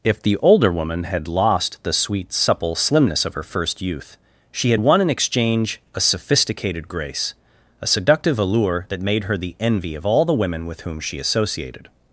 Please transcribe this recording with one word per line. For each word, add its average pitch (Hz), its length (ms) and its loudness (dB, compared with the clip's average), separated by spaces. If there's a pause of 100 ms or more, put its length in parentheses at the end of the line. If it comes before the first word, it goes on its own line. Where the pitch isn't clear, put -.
If 110 200 0
the 101 140 2
older 160 340 6
woman 82 320 -2
had 82 240 -4
lost 92 560 0
the 82 100 -2
sweet, 98 400 -4
supple - 400 0
slimness 127 500 0
of 82 120 -6
her 78 80 -6
first 85 400 -6
youth, 87 340 -6 (340)
she - 200 0
had 110 100 2
won 147 220 4
in 185 80 2
exchange 113 720 -2 (120)
a - 60 -8
sophisticated 92 880 -2
grace, 76 480 -8 (460)
a - 60 -6
seductive 139 520 2
allure 95 480 2
that 92 140 -6
made 104 240 0
her 101 120 -2
the 87 220 -6
envy 98 360 0
of 78 100 -10
all 120 200 4
the 165 80 0
women 87 340 0
with 82 140 -10
whom 78 200 -6
she - 180 -8
associated. 73 720 -4 (240)